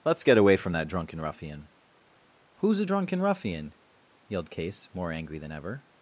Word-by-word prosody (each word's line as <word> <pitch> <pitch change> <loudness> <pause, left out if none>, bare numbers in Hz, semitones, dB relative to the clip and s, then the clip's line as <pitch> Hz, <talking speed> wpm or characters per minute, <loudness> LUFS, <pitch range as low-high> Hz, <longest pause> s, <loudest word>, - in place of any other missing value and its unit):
"Let's 165 +2 +2
get - - +8
away 100 -3 +8
from 90 -1 -4
that 80 -2 -1
drunken 80 -2 -6
ruffian." 75 -1 -9 1.0
"Who's 205 0 +4
a 210 - +1
drunken 190 -2 0
ruffian?" 95 - -2 0.5
yelled - - -5
Case, - - -5
more 90 -2 -5
angry 80 -1 -8
than 75 0 -12
ever. 75 -2 -10
85 Hz, 170 wpm, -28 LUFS, -, 1.0 s, get